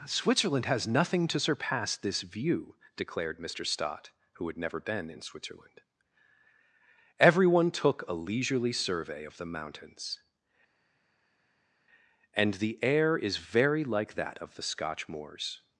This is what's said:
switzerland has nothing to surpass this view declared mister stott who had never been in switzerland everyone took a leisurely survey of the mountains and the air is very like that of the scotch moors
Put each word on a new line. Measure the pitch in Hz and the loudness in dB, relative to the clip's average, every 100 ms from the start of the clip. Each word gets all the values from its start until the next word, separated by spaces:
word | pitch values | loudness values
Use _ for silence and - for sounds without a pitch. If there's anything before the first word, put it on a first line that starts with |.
switzerland | 147 - - 254 202 135 | -4 -2 2 2 2 0
has | 117 127 110 | 2 0 2
nothing | 123 - 185 170 | 2 4 2 2
to | 151 | 0
surpass | - 143 - 135 107 | 0 0 0 -2 -2
this | - 101 - | -4 -4 -4
view | 92 104 156 101 - - - | -6 -4 0 -2 -4 -20 -20
declared | - - - 82 80 | -8 -6 -4 -4 -6
mister | 82 - | -8 -6
stott | - - 78 76 - _ _ | -6 -2 -4 -4 -14 _ _
who | - 85 | -8 -6
had | 78 | -4
never | 82 82 | -4 -4
been | - 107 80 | -4 -4 -6
in | 65 | -12
switzerland | - - - - - - _ _ _ _ _ _ _ _ _ _ _ _ _ _ | -14 -14 -14 -16 -20 -20 _ _ _ _ _ _ _ _ _ _ _ _ _ _
everyone | 156 165 185 175 170 | 8 10 6 6 4
took | - 147 - - | 4 0 0 -6
a | |
leisurely | 87 85 113 123 131 123 | -6 -4 -2 0 0 0
survey | 120 - 87 78 76 | -2 -2 -4 -4 -10
of | 76 - | -12 -12
the | 85 | -10
mountains | 80 76 - 78 - - - _ _ _ _ _ _ _ _ _ _ _ _ _ _ _ _ _ _ _ _ _ | -8 -10 -14 -18 -14 -12 -12 _ _ _ _ _ _ _ _ _ _ _ _ _ _ _ _ _ _ _ _ _
and | - 104 | 0 0
the | 92 110 113 | 2 -4 0
air | 120 151 160 160 | 2 4 2 0
is | 104 95 | -2 -4
very | - 113 139 151 | 0 2 4 0
like | 143 104 107 | 0 -2 -2
that | - 78 - | -4 -6 -8
of | 82 | -14
the | - | -10
scotch | - - 78 78 - | -8 -6 -6 -6 -8
moors | 78 73 - - - _ | -10 -12 -10 -10 -10 _